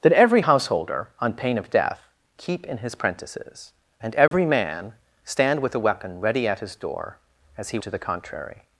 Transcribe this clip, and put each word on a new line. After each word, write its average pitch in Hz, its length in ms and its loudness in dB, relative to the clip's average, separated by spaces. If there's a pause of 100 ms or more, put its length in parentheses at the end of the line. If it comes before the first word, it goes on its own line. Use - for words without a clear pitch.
That 165 120 8
every 226 280 8
householder, 104 680 2 (120)
on 120 120 0
pain 123 260 -2
of 95 120 -8
death, - 360 0 (300)
Keep 180 300 -8
in 127 120 -8
his 117 160 -8
prentices, - 800 -8 (280)
and 113 140 -8
every 156 320 4
man 98 460 -2 (320)
Stand 139 360 0
with 131 140 -2
a 123 40 -2
weapon 98 420 -2
ready 113 260 0
at 98 140 -2
his 98 160 -12
door, - 420 -10 (380)
As 107 140 -10
he 117 80 -4
to 101 120 -6
the 98 80 -6
contrary. - 680 -8 (140)